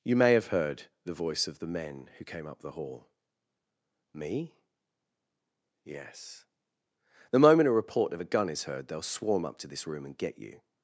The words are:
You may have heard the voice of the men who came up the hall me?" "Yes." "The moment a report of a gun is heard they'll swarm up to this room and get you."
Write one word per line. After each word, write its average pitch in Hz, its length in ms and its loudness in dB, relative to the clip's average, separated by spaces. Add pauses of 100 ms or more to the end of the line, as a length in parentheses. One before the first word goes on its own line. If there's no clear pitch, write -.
You 120 120 2
may 123 180 8
have 113 140 4
heard 76 360 -2 (220)
the 87 80 -6
voice 80 340 -4
of 78 120 -12
the 85 80 -8
men 76 500 -8
who - 80 -14
came 80 220 -10
up 71 140 -16
the 73 100 -10
hall 65 360 -10 (1040)
me?" 92 420 -8 (1300)
"Yes." - 640 -16 (840)
"The 127 80 4
moment 156 300 10
a - 20 4
report 113 400 2
of 85 100 -8
a 87 40 -4
gun 101 240 0
is 76 160 -6
heard 67 240 -8
they'll 80 140 -8
swarm 104 420 -2
up 64 140 -10
to 92 100 -14
this 69 180 -12
room 76 180 -8
and 69 140 -12
get - 200 -6
you." 52 240 -16 (220)